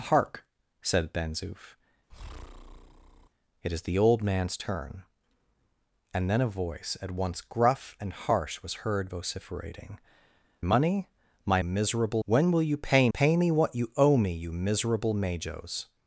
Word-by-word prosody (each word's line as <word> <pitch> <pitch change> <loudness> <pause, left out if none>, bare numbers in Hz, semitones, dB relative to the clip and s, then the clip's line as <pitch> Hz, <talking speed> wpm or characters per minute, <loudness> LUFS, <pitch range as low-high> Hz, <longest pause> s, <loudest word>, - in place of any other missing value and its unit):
"Hark!" - - +2 0.3
said 85 -5 0
Ben 80 -2 -4
Zoof; 80 - -9 1.9
"it 85 - -5
is 85 +1 -5
the 90 +2 -1
old 110 +1 +5
man's 95 -2 -1
turn." 95 - -7 1.1
And 90 0 -1
then 110 +3 +3
a 130 - +3
voice, 90 -7 -5
at 95 -1 -8
once 90 -1 -4
gruff 120 +3 +1
and 100 -3 -7
harsh, - - -1
was - - -8
heard 100 -3 -2
vociferating, 90 -1 -9 0.6
"Money! 170 - +2 0.3
my 95 -2 +3
miserable! 105 +4 0
when 145 - +4
will 165 -1 +4
you 150 -2 +1
pay? 135 -3 +5
Pay 150 +6 +4
me 175 -1 +3
what 155 -4 +2
you 120 -1 -3
owe 140 0 +7
me, 100 -7 +2
you 85 0 -8
miserable 105 +5 0
majos." 90 -5 -5
105 Hz, 140 wpm, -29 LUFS, 90-120 Hz, 1.9 s, owe